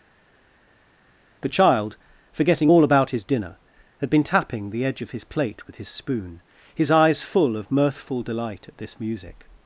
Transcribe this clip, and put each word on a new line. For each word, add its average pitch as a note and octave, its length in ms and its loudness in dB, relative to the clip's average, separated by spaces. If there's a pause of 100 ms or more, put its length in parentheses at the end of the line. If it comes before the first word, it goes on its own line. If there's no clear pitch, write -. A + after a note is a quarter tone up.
(1400)
The - 80 -4
child, A#2+ 460 2 (360)
forgetting D3+ 380 2
all E3 160 8
about C3+ 280 4
his A2+ 140 -6
dinner, G2+ 340 -4 (400)
had C3 100 -4
been D3+ 140 4
tapping B2 480 -4
the A#2 140 -4
edge C3+ 160 -6
of A2 100 -10
his A2+ 140 -10
plate - 420 -6
with - 100 -20
his - 120 -14
spoon, F#2 520 -8 (320)
his D3 180 -2
eyes D#3+ 320 4
full C3+ 340 0
of G#2 140 -8
mirthful C3+ 520 -2
delight A2+ 460 -8
at - 80 -20
this - 220 -14
music. G#2+ 480 -10 (180)